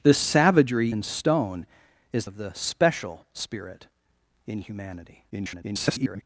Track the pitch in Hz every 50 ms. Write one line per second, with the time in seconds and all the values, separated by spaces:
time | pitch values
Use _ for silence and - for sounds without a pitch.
0 | _ 147 143 - - - - 151 151 185 190 160 139 120 123 117 117 117 120 107
1 | 101 - - - - 156 156 160 120 98 92 87 80 _ _ _ _ _ _ _
2 | _ _ - 117 107 101 98 104 104 98 - - - - - _ 170 165 156 -
3 | - 92 85 - _ _ _ - - - - 104 95 92 92 - - _ _ _
4 | _ _ _ _ _ _ _ _ _ - 107 107 92 - 107 101 98 95 90 87
5 | 85 - - _ _ _ - 104 101 - - 85 87 98 104 98 - - - 127
6 | 131 113 95 101 _